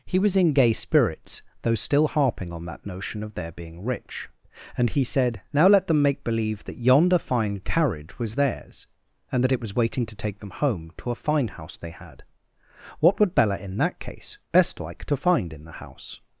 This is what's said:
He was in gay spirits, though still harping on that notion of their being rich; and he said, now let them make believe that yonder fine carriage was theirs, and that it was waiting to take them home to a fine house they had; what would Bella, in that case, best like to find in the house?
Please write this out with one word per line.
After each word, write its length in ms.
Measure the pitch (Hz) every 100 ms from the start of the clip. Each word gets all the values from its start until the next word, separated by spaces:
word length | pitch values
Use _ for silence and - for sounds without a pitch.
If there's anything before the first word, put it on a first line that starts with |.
He 140 | - 185
was 160 | 202
in 180 | 190 175
gay 200 | 139 123
spirits, 680 | 110 - 156 101 78 - - - -
though 140 | 113
still 320 | 113 - 143 156
harping 440 | 156 135 - 87
on 140 | 85
that 200 | 85 78
notion 380 | 101 92 - 107
of 120 | 107
their 160 | 101 82
being 340 | 82 82 82
rich; 440 | 104 123 - - - _ - - - -
and 120 | 120
he 140 | 143
said, 380 | 131 139 127 113 _
now 140 | 139 180
let 180 | 202 -
them 140 | 151
make 220 | 143 139
believe 400 | - 113 110 107
that 140 | - 85
yonder 420 | 120 131 175 175
fine 400 | - 123 107 101
carriage 580 | - 165 147 78 78 -
was 180 | 117
theirs, 520 | 120 139 76 - - - _ _ _ _
and 120 | 127
that 80 | 127
it 100 | 131
was 140 | 110
waiting 300 | 107 117 - 117
to 80 |
take 240 | 104 110 101
them 100 | 101
home 420 | - 143 92 82 -
to 140 | 123
a 40 |
fine 340 | 120 - 151 120
house 280 | - 80 -
they 140 | 85
had; 320 | - 85 67 - _ _ _ _ - - -
what 200 | 160 -
would 160 | 202
Bella, 240 | - 107 98
in 180 | 95 95
that 220 | 165 -
case, 400 | - - - - _
best 280 | 180 175 -
like 260 | 82 87
to 100 | -
find 380 | 143 180 165 87
in 120 | 78
the 180 | 80 -
house? 360 | 76 65 - - _ _